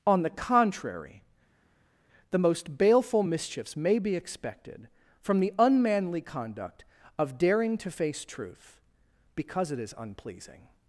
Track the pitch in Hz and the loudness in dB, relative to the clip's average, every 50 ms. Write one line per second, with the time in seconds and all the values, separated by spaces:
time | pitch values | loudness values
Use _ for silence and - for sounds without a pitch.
0 | _ 208 196 185 165 156 - - - - 247 240 233 208 185 - - 117 90 85 | _ 4 4 4 2 -2 -4 -6 -2 2 4 4 4 4 0 -4 -8 -8 -8 -8
1 | 76 - - - _ _ _ _ _ _ _ _ _ _ _ _ _ _ _ _ | -12 -14 -18 -20 _ _ _ _ _ _ _ _ _ _ _ _ _ _ _ _
2 | _ _ _ _ _ _ - 180 180 170 170 170 - - 143 - 196 208 233 254 | _ _ _ _ _ _ 0 2 4 2 2 0 -6 -12 -2 4 6 6 6 6
3 | 247 - - 214 196 170 165 160 - - - 135 110 - - 151 156 180 208 233 | 4 2 0 0 2 0 -2 -4 -4 -8 -10 -10 -10 -8 -8 -2 0 2 2 2
4 | 190 208 185 170 175 - - - - 117 - _ _ - - - 113 - _ _ | 0 -2 -4 -4 -6 -10 -14 -10 -10 -10 -10 _ _ -18 -18 -18 -20 -20 _ _
5 | _ _ _ _ _ - 196 196 185 202 196 208 226 262 269 262 240 220 208 202 | _ _ _ _ _ 0 2 2 2 0 4 4 4 6 6 4 4 2 2 0
6 | 190 175 175 170 - - - 139 117 110 107 110 95 87 _ - - _ _ _ | -2 -2 -4 -6 -8 -6 -8 -8 -8 -8 -8 -10 -10 -12 _ -18 -20 _ _ _
7 | - - _ - 151 135 131 127 175 175 202 220 226 226 226 214 - 180 - - | -20 -14 _ -4 -4 -4 0 2 2 4 4 2 2 0 -2 -4 -4 -10 -4 -4
8 | 165 151 143 - - - - - 110 90 - _ - - - _ _ _ _ _ | -4 -4 -4 -8 -14 -14 -12 -12 -12 -12 -12 _ -20 -20 -20 _ _ _ _ _
9 | _ _ _ _ _ _ _ - 143 - - 185 185 147 147 120 110 101 - - | _ _ _ _ _ _ _ -8 -8 -4 -4 -4 -2 -2 -4 -6 -6 -10 -10 -12
10 | 113 107 98 - - 117 92 90 - - 69 - - _ _ _ _ | -12 -12 -14 -12 -14 -14 -14 -14 -18 -20 -20 -20 -20 _ _ _ _